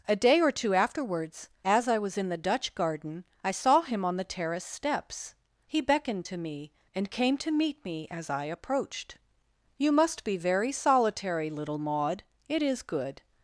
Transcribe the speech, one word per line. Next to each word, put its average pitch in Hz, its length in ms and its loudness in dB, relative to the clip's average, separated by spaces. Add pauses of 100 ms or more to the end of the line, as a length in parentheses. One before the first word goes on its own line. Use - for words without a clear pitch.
A 208 80 4
day 254 260 6
or 302 100 6
two 202 220 0
afterwards, 185 760 -2 (140)
as 220 240 4
I 226 120 2
was 202 180 -2
in 190 120 -2
the 175 80 -2
Dutch 185 360 -2
garden, 160 500 -4 (200)
I 190 80 0
saw 269 300 4
him 233 220 -2
on 180 140 0
the 185 60 -2
terrace 170 420 -4
steps. - 680 -6 (320)
He 311 120 -2
beckoned 262 460 0
to 185 140 -8
me, 151 340 -8 (240)
and 196 160 -4
came 254 280 0
to 320 120 -4
meet 302 320 0
me 160 260 -8
as 165 200 -8
I 143 160 -4
approached. - 720 -6 (600)
'You 294 140 2
must 311 320 2
be 196 140 -2
very 185 340 0
solitary, 208 760 2
little 151 280 -4
Maud; 151 460 -2 (240)
it 302 160 -2
is 269 180 0
good. 139 400 -6 (220)